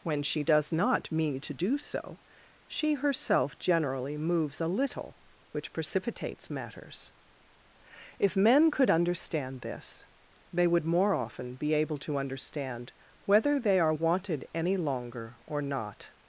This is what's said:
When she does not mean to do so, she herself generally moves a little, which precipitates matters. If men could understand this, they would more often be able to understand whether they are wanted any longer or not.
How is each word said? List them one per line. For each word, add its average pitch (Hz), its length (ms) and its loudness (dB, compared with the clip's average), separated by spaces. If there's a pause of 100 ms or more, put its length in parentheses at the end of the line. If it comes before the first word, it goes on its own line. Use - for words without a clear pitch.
When 151 200 0
she 147 200 -2
does 151 280 4
not 190 400 0
mean 156 300 0
to - 120 -8
do 208 240 0
so, - 420 -8 (480)
she - 260 -2
herself 240 640 0
generally 147 580 0
moves 160 440 0
a 160 60 0
little, 220 500 -4 (340)
which - 220 -6
precipitates - 760 -4
matters. - 640 -10 (1040)
If 196 180 2
men 262 360 6
could 254 180 4
understand 165 720 0
this, - 440 -8 (480)
they 175 140 4
would 170 180 4
more 180 280 4
often 123 420 -4
be 147 180 0
able 151 260 2
to 143 180 -2
understand 131 760 -6 (320)
whether 220 340 4
they 202 200 4
are 160 140 4
wanted 165 640 0
any 170 220 0
longer 123 600 -4 (100)
or 147 160 -2
not. 127 500 -6 (160)